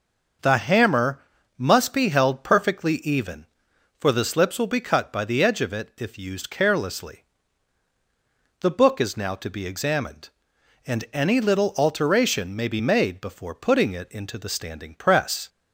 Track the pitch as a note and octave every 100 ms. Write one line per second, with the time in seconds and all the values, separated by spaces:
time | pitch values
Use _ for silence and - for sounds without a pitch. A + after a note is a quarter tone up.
0 | _ _ _ _ C3+ B2+ G#2 G3+ A#3 B2+
1 | B2+ C#3 _ _ _ - B2+ A#3 - C4+
2 | A#3+ D3 C3 C3 - G#3 G3+ G3 D#3+ D#3+
3 | D3+ C#3+ F#2+ D2+ - _ _ _ _ _
4 | D3 A#2+ A2 D#3 F#3 - A3 B3 - C#3
5 | - G#2+ G#2+ B2 G#3 G#3 A#2 G#2 G#2+ -
6 | A2+ - F#2 F#2+ - - G3+ F#3+ F#2+ -
7 | D#2 - _ _ _ _ _ _ _ _
8 | _ _ _ _ _ _ F3+ - C4+ C4+
9 | A#2 - G2 F#2+ G#2 G2+ F#2 F#2 C#3+ D3+
10 | A2+ - - _ _ _ _ _ - A#2
11 | - C#3+ D3+ B3+ G#3+ G3 G3+ - D3+ -
12 | D3+ G#3 B3+ - F2+ G2+ A#2 G#2+ A#2+ A3+
13 | A#2+ F2+ G2 - F2 E2 - C4 D3 F2+
14 | F2+ G#2+ G2+ G#2 G2+ - E2+ D#2+ D#2+ -
15 | - F3 - - - _ _